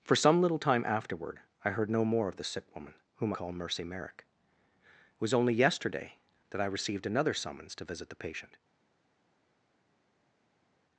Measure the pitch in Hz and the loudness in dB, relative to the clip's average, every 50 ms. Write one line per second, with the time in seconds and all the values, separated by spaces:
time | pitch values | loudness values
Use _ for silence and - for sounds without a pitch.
0 | _ - 139 - - 147 160 175 180 175 165 147 - 147 127 117 - - 107 110 | _ 4 2 6 8 6 8 8 4 2 2 0 2 2 2 2 2 0 0 -2
1 | - - 95 80 80 73 73 - - _ _ _ - 104 95 113 110 104 113 113 | -2 -4 -8 -6 -6 -10 -10 -12 -18 _ _ _ -4 -2 0 0 0 2 2 2
2 | 113 110 113 113 107 92 87 - - - - - - _ _ - 73 73 - _ | 2 2 2 2 0 -2 -4 -6 -8 -8 -8 -8 -10 _ _ -14 -14 -14 -18 _
3 | _ _ _ _ 117 107 98 - 90 87 90 87 87 85 - - 85 85 90 95 | _ _ _ _ -4 -2 -2 -4 -6 -8 -6 -6 -6 -6 -6 -6 -8 -8 -8 -10
4 | 78 - - - _ _ _ _ _ _ _ _ _ _ _ _ _ - - - | -10 -12 -14 -18 _ _ _ _ _ _ _ _ _ _ _ _ _ -20 -20 -20
5 | - _ _ _ 117 107 127 120 120 123 117 110 123 151 - - - 101 87 - | -20 _ _ _ 0 2 4 4 4 4 6 6 6 4 4 2 -4 -4 -4 -4
6 | - - - _ _ _ _ _ _ _ - 95 101 98 95 98 - - 101 95 | -8 -10 -16 _ _ _ _ _ _ _ -4 -4 -2 -2 -2 -4 -4 -4 -6 -4
7 | - 101 104 127 156 151 110 - - 78 71 - - - - - 92 - 90 82 | -4 -2 0 0 0 0 -2 -2 -6 -8 -10 -12 -14 -16 -14 -14 -10 -8 -8 -8
8 | 87 _ - _ - 85 78 - - - - _ _ _ _ _ _ _ _ _ | -8 _ -12 _ -10 -8 -8 -10 -12 -14 -20 _ _ _ _ _ _ _ _ _
9 | _ _ _ _ _ _ _ _ _ _ _ _ _ _ _ _ _ _ _ _ | _ _ _ _ _ _ _ _ _ _ _ _ _ _ _ _ _ _ _ _
10 | _ _ _ _ _ _ _ _ _ _ _ _ _ _ _ _ _ _ _ | _ _ _ _ _ _ _ _ _ _ _ _ _ _ _ _ _ _ _